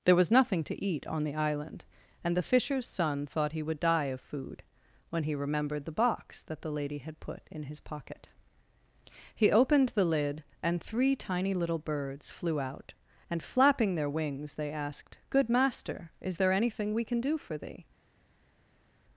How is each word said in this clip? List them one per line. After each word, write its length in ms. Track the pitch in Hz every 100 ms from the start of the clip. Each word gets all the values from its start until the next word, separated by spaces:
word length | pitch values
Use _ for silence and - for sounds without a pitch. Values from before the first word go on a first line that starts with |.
There 100 | -
was 160 | 180 -
nothing 320 | 240 254 175
to 220 | - -
eat 200 | 196 160
on 180 | - 156
the 120 | 151
island, 500 | 151 151 147 147 175 - - _ _
and 120 | 170
the 60 | 175
fisher's 460 | - 254 - 269 -
son 400 | - 160 143 147
thought 240 | 160 151
he 100 | 156
would 180 | 151 151
die 260 | 165 165
of 160 | 143 131
food, 420 | - 143 - - - _ _ _ _
when 140 | 165
he 100 | 151
remembered 500 | 147 143 151 147 147
the 60 | 143
box 520 | 151 240 - - -
that 180 | - 156
the 100 | 156
lady 260 | 147 143 147
had 200 | 139 160
put 220 | - - -
in 120 | 156
his 180 | 139 147
pocket. 480 | - 151 - - - - _ _ _ _ _ _ - - -
He 160 | - 214
opened 380 | 220 262 294 262
the 160 | -
lid, 380 | 175 156 147 151 - _
and 180 | 170 170
three 340 | - 220 269
tiny 380 | 269 - 180 190
little 260 | 185 170 165
birds 500 | 156 147 139 143 -
flew 300 | - 170 151
out, 340 | 131 - - - _ _ _
and 140 | 170
flapping 520 | - 247 277 269 208
their 140 | 170 147
wings 460 | 151 151 139 147
they 160 | - 151
asked, 480 | 156 147 - - - _
'Good 200 | 269 226
master, 600 | 240 269 - - - 165 _
is 200 | 185 175
there 140 | 190
anything 420 | 190 233 - 208
we 100 | 214
can 160 | 233 240
do 160 | 262 320
for 220 | - 151
thee? 280 | - - - _ _ _ _ _ _ _ _ _ _ _ _